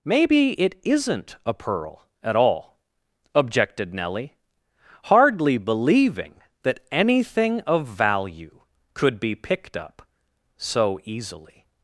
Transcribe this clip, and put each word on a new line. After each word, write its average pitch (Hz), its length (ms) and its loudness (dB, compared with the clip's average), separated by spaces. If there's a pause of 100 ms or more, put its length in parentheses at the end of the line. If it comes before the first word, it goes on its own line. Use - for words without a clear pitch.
"Maybe 285 500 2
it 180 300 -2
isn't 254 520 -2 (100)
a 110 80 -2
pearl 78 540 -8 (160)
at 107 120 -2
all," 110 440 0 (560)
objected 113 580 0
Nellie, 95 420 -8 (680)
hardly 190 560 4
believing 113 800 0 (260)
that 127 160 -2 (120)
anything 226 720 0
of 160 260 -2
value 98 760 -4 (320)
could 123 260 -2
be 110 160 -4
picked - 400 -8
up 80 280 -14 (520)
so 104 480 -4
easily. 101 600 -14 (180)